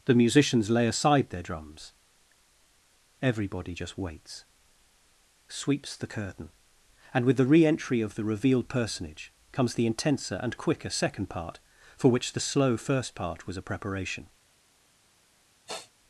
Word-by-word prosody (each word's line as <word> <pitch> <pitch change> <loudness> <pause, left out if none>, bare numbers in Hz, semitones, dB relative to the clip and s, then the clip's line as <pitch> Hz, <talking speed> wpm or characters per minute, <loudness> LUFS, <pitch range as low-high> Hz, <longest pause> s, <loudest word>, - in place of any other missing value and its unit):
The 130 - +5
musicians 120 -1 +5
lay 120 0 +4
aside 145 +3 +4
their 90 -1 -9
drums. 75 -4 -12 1.3
Everybody 100 -8 -2
just 85 +1 -10
waits. 85 -6 -10 1.0
Sweeps 140 0 -3
the - - -8
curtain, 100 -5 -10 0.6
and 130 -2 +2
with 135 - +5
the 135 - +4
re 160 +5 +8
entry 150 -5 +1
of 105 -3 -4
the 110 - -5
revealed 115 +4 +1
personage 90 - -5 0.2
comes 125 -3 0
the 120 -1 +2
intenser 130 +4 -1
and - - -5
quicker - - -2
second - - -2
part - - -10 0.4
for 135 - +6
which 125 0 +1
the - - -5
slow 135 -5 +2
first 130 +1 -2
part - - -8
was - - -9
a - - -7
preparation. 95 -2 -7
115 Hz, 140 wpm, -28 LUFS, 95-130 Hz, 1.3 s, re